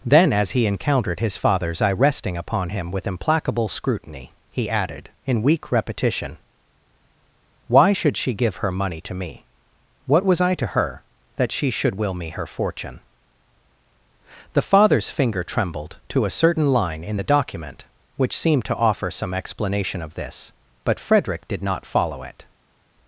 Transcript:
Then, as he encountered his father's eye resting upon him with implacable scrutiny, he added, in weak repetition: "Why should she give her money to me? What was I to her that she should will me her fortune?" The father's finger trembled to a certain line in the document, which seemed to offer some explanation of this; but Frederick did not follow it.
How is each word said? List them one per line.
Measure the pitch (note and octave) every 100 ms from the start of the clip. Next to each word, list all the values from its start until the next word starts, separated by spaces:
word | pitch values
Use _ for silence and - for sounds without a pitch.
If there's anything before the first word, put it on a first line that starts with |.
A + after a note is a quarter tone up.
Then, | A#2+ D3 F3+
as | G#2 G#2
he | B2+
encountered | G#2+ G2 - C#3 G#2+ F2
his | A2 -
father's | A#2 F#2+ F2 E2
eye | G#2
resting | F#2+ C#3 - -
upon | F2 - G#2 F2+
him | G2 E2+
with | F#2+
implacable | G#2 F2+ - D#3 - A2 A2
scrutiny, | - - A2 - C#2 B1+ _ _
he | - A2+
added, | A2 F#2+ - - _
in | - A#2
weak | A#2 D#3+ -
repetition: | A#2+ - - B2 - C#2 - _ _ _ _ _ _ _ _ _ _ _ _ -
"Why | B2 F3
should | G3+ D#3 G#2+
she | -
give | G#2 A#2 -
her | G2
money | F#2 G2 E2
to | -
me? | F#2 F2 B1 _ _ _ _ _ _ -
What | D#3
was | F#3+ E3+
I | F3+ F3+
to | G#2+
her | B2 D2+ - _ _ _ -
that | B2
she | - C#3
should | - C3 G2
will | G2+
me | F2+ E2
her | E2 E2
fortune?" | - G2 - - - _ _ _ _ _ _ _ _ _ _ _ _ _ - -
The | -
father's | - G3 G#3 C3 -
finger | - B2+ G2
trembled | F2 - F#2 E2 D2+ - _
to | C3+ G2+
a |
certain | - E3 D#3+ C#3+
line | B2+ F2+ D#2
in | F2
the | G2+
document, | F#2+ C#3+ - F2 D2 - - _ _ -
which | B2+ -
seemed | D#3+ D3
to | -
offer | G#2+ A2+ G2+ F#2
some | - F#2+
explanation | F#2 - - G2+ G2+ G2 F#2
of | D#2+
this; | - C2+ - - _ _ _
but | - G#2+
Frederick | - G#3+ B2+ E2 -
did | F#2+
not | G2 F#2
follow | - A2+ E2 C#2
it. | - - - _ _ _ _ _